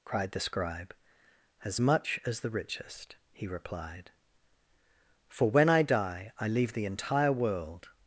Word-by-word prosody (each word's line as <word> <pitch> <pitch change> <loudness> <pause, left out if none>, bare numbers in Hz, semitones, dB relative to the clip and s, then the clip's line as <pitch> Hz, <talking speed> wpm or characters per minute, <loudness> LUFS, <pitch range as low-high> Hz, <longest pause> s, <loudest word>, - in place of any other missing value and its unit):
cried - - -3
the - - -5
Scribe. 85 -1 -4 0.7
"As 100 0 -3
much 140 +6 +3
as 120 -2 -3
the 120 - -5
richest," 110 - -8 0.2
he 105 - -9
replied; 90 -1 -10 1.2
"for - - +1
when 150 +5 +8
I 165 -1 +7
die, 100 - -1
I 110 - -3
leave 120 +1 +1
the 110 -3 -3
entire 140 +9 +1
World!" 90 - -3
110 Hz, 140 wpm, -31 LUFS, 90-125 Hz, 1.2 s, when